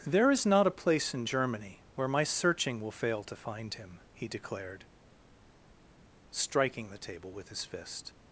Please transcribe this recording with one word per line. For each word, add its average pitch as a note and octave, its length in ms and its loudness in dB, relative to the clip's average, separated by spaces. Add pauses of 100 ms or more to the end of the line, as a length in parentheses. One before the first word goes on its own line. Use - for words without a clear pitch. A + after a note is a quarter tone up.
"There A#3 260 6
is C4 160 2
not G3 180 8
a F#3 60 6
place - 420 2
in A#2+ 140 -2
Germany A2 580 -2 (120)
where C3 120 0
my C#3+ 160 2
searching D3 560 0
will G#2+ 120 -6
fail A2+ 340 -2
to - 100 -10
find A2 380 -10
him," F#2 280 -14 (120)
he A2+ 160 -8
declared, G2 560 -8 (1500)
striking C3+ 580 0
the G2+ 80 -14
table F#2 360 -12
with G2 160 -12
his - 160 -8
fist. - 480 -12 (180)